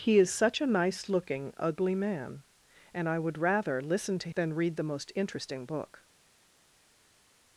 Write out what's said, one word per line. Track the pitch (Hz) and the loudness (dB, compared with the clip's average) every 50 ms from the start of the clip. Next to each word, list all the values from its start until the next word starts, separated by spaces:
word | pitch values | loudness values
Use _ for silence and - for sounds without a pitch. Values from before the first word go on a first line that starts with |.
He | - 233 214 | 4 8 8
is | 202 185 180 | 8 8 6
such | - - 220 233 - - | 4 2 2 2 2 2
a | 302 | 0
nice | 269 220 180 175 185 185 - - - | 2 2 4 4 2 0 -2 -4 0
looking | 190 180 175 - 139 135 139 135 - | 0 0 0 -2 -6 -6 -6 -8 -6
ugly | - - 165 156 - 185 185 190 | -2 -2 -2 0 0 0 0 0
man, | 190 196 208 196 147 123 120 139 143 - _ _ _ _ _ _ - - - | 0 0 -2 -2 -4 -6 -8 -10 -14 -16 _ _ _ _ _ _ -20 -20 -10
and | - 175 165 | -6 -2 -2
I | 165 160 165 | 0 0 0
would | 160 165 156 | -2 -2 -2
rather | 151 165 175 196 214 208 165 135 127 | 0 2 2 2 2 2 0 -2 -2
listen | 139 151 170 208 - - 190 180 - | 0 0 -2 0 0 -2 -4 -4 -4
to | 170 160 | -4 -2
than | 190 170 160 156 | -2 -2 0 0
read | 160 170 175 160 | 0 0 0 0
the | 160 156 151 | -2 -4 -4
most | 147 143 - - - | -4 -6 -8 -8 -4
interesting | 196 196 196 - 143 - - 139 131 123 | -4 -4 -4 -4 -10 -8 -8 -8 -10 -8
book... | 131 156 147 - - - - _ _ _ _ _ _ _ _ _ _ _ _ _ _ _ _ _ _ _ _ _ _ _ _ _ _ _ _ _ _ _ | -6 -6 -6 -6 -8 -14 -20 _ _ _ _ _ _ _ _ _ _ _ _ _ _ _ _ _ _ _ _ _ _ _ _ _ _ _ _ _ _ _